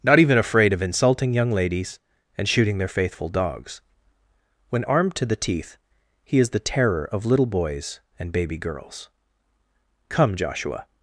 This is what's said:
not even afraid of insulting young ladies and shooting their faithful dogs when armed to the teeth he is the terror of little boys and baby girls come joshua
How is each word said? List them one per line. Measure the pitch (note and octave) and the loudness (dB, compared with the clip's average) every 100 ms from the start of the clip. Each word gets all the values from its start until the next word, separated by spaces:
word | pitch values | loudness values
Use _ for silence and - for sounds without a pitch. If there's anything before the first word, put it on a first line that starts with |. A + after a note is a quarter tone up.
not | B2+ D3+ | 6 6
even | D#3 B2 | 8 4
afraid | - A2+ G#2 | 4 4 4
of | F#2 | 2
insulting | F#2 - B2+ C3 B2+ | -2 2 2 2 0
young | A#2+ A#2+ | 0 0
ladies | G2+ F2+ F2+ F#2 - _ _ _ - | 0 0 -2 -6 -12 _ _ _ -8
and | G2+ | -2
shooting | - G#2 G2 | 2 0 0
their | F#2 | -4
faithful | - F#2 - E2+ | -2 -4 -4 -6
dogs | F#2 F2+ A#1+ - - _ _ _ _ _ _ _ _ _ | -4 -4 -6 -16 -20 _ _ _ _ _ _ _ _ _
when | A#2 | -4
armed | - C#3+ F#3 - | 0 0 0 -2
to | |
the | A#2 A2 | -4 -2
teeth | - E2+ - - _ _ _ _ | -2 -4 -6 -20 _ _ _ _
he | _ C3+ | _ 2
is | A#2+ | 2
the | G#2 | 0
terror | - - A#2+ E2+ D2 | -4 0 0 0 -4
of | G#2 | -6
little | A2 C3 B2 | 0 2 2
boys | G2 D#2+ C#2+ - - _ _ | 0 -4 -6 -10 -16 _ _
and | E2+ | -6
baby | F2 E2 D#2+ | -4 -4 -6
girls | E2+ C#2+ - - - _ _ _ _ _ _ _ _ _ _ | -8 -10 -14 -20 -20 _ _ _ _ _ _ _ _ _ _
come | - C3 | 0 0
joshua | F2+ E2 - D2+ B1 - _ | 0 -6 -6 -8 -8 -14 _